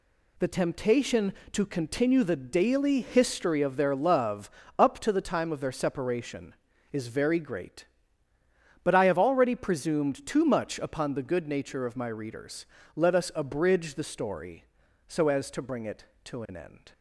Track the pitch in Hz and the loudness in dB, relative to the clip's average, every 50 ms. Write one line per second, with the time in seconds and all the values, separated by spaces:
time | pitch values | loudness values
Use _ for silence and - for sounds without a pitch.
0 | _ _ _ _ _ _ _ - 180 175 - 185 180 170 165 - - 208 226 285 | _ _ _ _ _ _ _ -4 -4 -2 0 0 -2 -2 -2 -2 2 4 4 4
1 | 254 - - 226 208 196 - - - - - 214 202 - - 180 160 - - - | 4 2 0 2 0 0 -4 -8 -18 -6 -2 -2 -2 -2 -2 -4 -4 -4 0 0
2 | 240 254 262 262 233 165 175 139 131 123 - 170 185 233 262 277 277 285 277 262 | 2 4 4 4 4 2 0 -2 -4 -2 0 2 2 4 2 2 2 2 0 0
3 | - - - 247 254 - - - - 175 160 143 143 139 131 131 143 139 139 135 | -2 4 4 4 4 4 0 -4 -2 0 0 2 0 0 0 0 0 0 0 0
4 | 147 175 175 143 120 107 104 104 101 - - - - - _ - 208 247 240 - | 2 4 4 4 2 0 -4 -6 -10 -16 -20 -20 -20 -10 _ 4 4 4 4 0
5 | - 226 196 190 - - 185 165 165 165 156 131 139 131 127 - - 151 - 147 | -2 0 0 0 -4 -2 -4 -4 -2 -4 -4 -4 -4 -6 -4 -2 -4 -4 -2 -2
6 | 131 127 120 120 117 - - 90 87 82 - _ _ _ _ _ _ _ - 143 | -4 -2 -2 -4 -6 -10 -14 -14 -16 -18 -20 _ _ _ _ _ _ _ -6 -6
7 | 123 120 113 139 143 151 165 170 151 123 117 92 - - _ - - _ _ _ | -6 -4 -2 0 2 2 2 0 -2 -6 -10 -10 -10 -12 _ -20 -20 _ _ _
8 | _ _ _ _ _ _ _ _ _ _ _ _ _ _ _ _ _ 180 175 185 | _ _ _ _ _ _ _ _ _ _ _ _ _ _ _ _ _ 4 6 6
9 | 190 190 175 180 190 254 269 254 254 247 240 240 - - 185 139 - 165 151 151 | 6 6 6 4 4 4 4 4 2 2 2 -4 -2 -4 -2 -2 0 -2 0 0
10 | 143 143 131 - - - - 294 330 302 220 151 113 - - - - - - 165 | 0 -2 -4 -6 -12 0 2 2 4 4 4 2 0 -4 -8 -8 -8 -8 -4 -4
11 | 151 143 135 143 127 - 170 180 160 147 147 139 135 - - 135 127 120 113 127 | -4 -2 -2 -4 -2 -2 -2 -2 -2 -2 -4 -4 -4 -6 -6 -6 -6 -6 -6 -6
12 | 120 117 110 110 110 110 - - - - - - - _ - - - - _ 156 | -6 -6 -6 -8 -8 -10 -12 -12 -16 -14 -16 -18 -18 _ -20 -20 -20 -14 _ 2
13 | 160 180 175 180 175 - - 156 147 131 147 143 170 180 190 180 165 156 139 160 | 2 4 4 2 0 -2 -6 -6 -6 -4 -2 0 2 2 2 2 0 -6 -8 -10
14 | 147 - - - 131 107 95 78 82 90 82 80 _ _ _ _ _ _ _ _ | -10 -10 -6 -6 -6 -6 -6 -8 -10 -12 -14 -16 _ _ _ _ _ _ _ _
15 | _ _ - - 160 147 143 139 135 - - - 139 120 135 120 110 107 98 - | _ _ -2 2 2 2 2 0 -2 -4 -8 -10 -8 -8 -8 -8 -8 -8 -10 -10
16 | - _ _ _ _ - - 123 110 - 92 85 - - - - _ - _ _ | -16 _ _ _ _ -14 -12 -12 -10 -10 -12 -14 -16 -16 -20 -20 _ -20 _ _